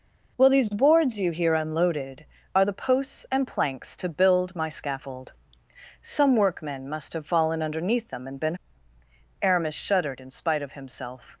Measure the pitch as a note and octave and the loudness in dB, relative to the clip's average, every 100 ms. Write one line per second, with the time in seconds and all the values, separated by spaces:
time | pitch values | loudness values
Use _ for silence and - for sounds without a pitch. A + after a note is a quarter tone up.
0 | _ _ _ - C4 C4+ A3+ G#3 C#4+ E4 | _ _ _ 4 6 6 2 2 6 6
1 | C#4+ G#3+ F3+ D#3+ E3 D#3+ D#3 D#3 F3+ D3+ | 4 0 -2 0 0 0 0 0 0 0
2 | C3+ C3 - _ _ F#3+ G3 G3 - C4 | -6 -12 -20 _ _ 2 2 0 0 2
3 | C4+ - - C4+ C4 - D3 C3 - - | 2 -6 -2 -2 -2 -2 -2 -2 -8 -4
4 | F3+ D#3 F#3+ F3+ F3+ F3 D#3+ - C#3+ C3+ | -6 2 4 4 0 -6 -6 -4 -6 -6
5 | C#3 B2+ B2+ _ _ _ _ - - - | -8 -10 -12 _ _ _ _ -20 -20 -12
6 | - - C#4 A#3+ G3 - D3+ C#3 C3+ D3+ | -4 2 4 6 4 0 -8 -6 -6 -6
7 | - E3 D3+ E3+ D#3+ D#3+ D#3 D#3 F3 A#3+ | -4 -6 0 2 2 0 -2 -2 0 -2
8 | - B2+ C3 C3+ D#3 F3 _ _ _ _ | -2 -10 -8 -4 -4 -4 _ _ _ _
9 | _ _ _ _ G3 F3+ D#3+ D3+ - G3 | _ _ _ _ 0 0 0 -4 0 0
10 | D3+ C3 C3 - E3+ D3+ C#3 C#3+ C3+ - | 0 -8 -10 -6 -2 -2 -4 -10 -8 -6
11 | B2 B2+ - - | -8 -10 -18 -20